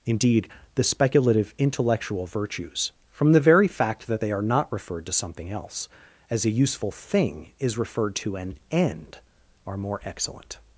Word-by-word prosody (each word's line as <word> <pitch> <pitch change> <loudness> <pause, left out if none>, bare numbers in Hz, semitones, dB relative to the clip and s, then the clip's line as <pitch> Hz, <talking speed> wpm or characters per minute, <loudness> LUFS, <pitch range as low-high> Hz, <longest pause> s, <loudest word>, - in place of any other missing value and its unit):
Indeed, 115 -2 +3 0.3
the - - +2
speculative 120 -7 +4
intellectual 120 -8 0
virtues, 100 -2 -4 0.2
from 150 +2 +4
the 160 - +9
very 165 +6 +8
fact 110 -10 -3
that 110 -1 -2
they 110 -1 -1
are 100 0 -2
not 120 +7 +1
referred 90 -6 -7
to - - -8
something 85 +3 -2
else, 105 -2 -7 0.4
as 115 -1 0
a 110 - +3
useful 135 +5 +1
thing 200 -2 -2
is 125 -4 -2
referred 110 -3 -2
to 100 -3 -3
an 95 0 -9
end, 170 -1 -1 0.5
are 100 -1 -8
more 100 +1 -5
excellent. - - -6
115 Hz, 160 wpm, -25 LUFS, 100-135 Hz, 0.5 s, the